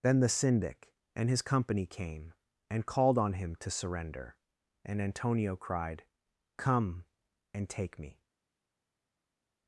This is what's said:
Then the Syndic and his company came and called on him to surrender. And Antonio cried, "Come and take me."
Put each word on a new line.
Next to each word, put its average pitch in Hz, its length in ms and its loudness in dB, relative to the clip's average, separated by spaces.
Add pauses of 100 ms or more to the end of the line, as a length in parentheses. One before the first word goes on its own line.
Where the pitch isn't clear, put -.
Then 131 160 6
the 123 100 6
Syndic 113 640 2 (200)
and 117 140 2
his 127 140 2
company 113 420 0
came 80 480 -10 (360)
and 110 160 -2
called 131 340 4
on 104 140 2
him 90 240 -4
to - 120 -8
surrender. 82 680 -6 (460)
And 101 160 -4
Antonio 101 560 0
cried, 82 500 -6 (520)
"Come 107 480 0 (480)
and 101 160 -4
take - 300 -6
me." 73 220 -14 (1500)